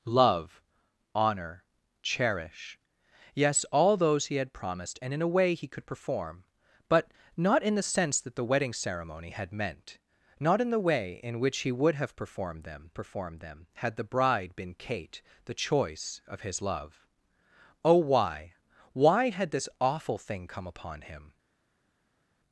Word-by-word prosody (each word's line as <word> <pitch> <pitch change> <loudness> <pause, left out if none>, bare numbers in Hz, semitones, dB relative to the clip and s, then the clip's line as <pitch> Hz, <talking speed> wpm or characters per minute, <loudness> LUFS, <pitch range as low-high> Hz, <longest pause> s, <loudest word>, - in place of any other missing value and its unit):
"Love, 115 -9 +3 0.5
honor, 95 -5 0 0.4
cherish," - - -2 0.6
yes, 145 0 +4
all 200 +5 +6
those 150 -7 +3
he 145 - -3
had 135 -1 -3
promised, 90 -6 -8
and 130 +2 -6
in 150 - -3
a 170 - +2
way 180 0 +4
he 155 -3 -8
could - - -13
perform, 90 +1 -6 0.5
but 165 -1 +4 0.3
not 185 +5 +4
in 210 0 +1
the 200 - +1
sense 180 -8 +2
that 130 -2 -13
the 125 - -3
wedding 135 0 +1
ceremony 85 -5 -6
had 100 0 -9
meant, 105 -3 -7 0.4
not 170 +8 +4
in 245 -1 0
the 225 - +2
way 150 - 0
in 120 -1 -7
which 135 +1 +1
he 130 - -1
would 145 +7 +3
have 145 -1 -5
performed 85 -5 -8
them 80 +1 -15
performed 85 -3 -9
them 80 0 -16
had 115 -3 -5
the 115 - -5
bride 120 -6 +1
been 90 -2 -11
Kate, - - -9 0.2
the - - -8
choice 75 - -1
of - - -13
his - - -4
love. - - -7 0.8
Oh, 165 +2 +8
why, 125 - +2 0.4
why 165 - +6
had 195 -5 -3
this 140 -2 -2
awful 130 +5 0
thing 95 -5 -9
come 90 +1 -11
upon 85 -3 -12
him! 75 -1 -17
125 Hz, 160 wpm, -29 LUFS, -, 0.8 s, Oh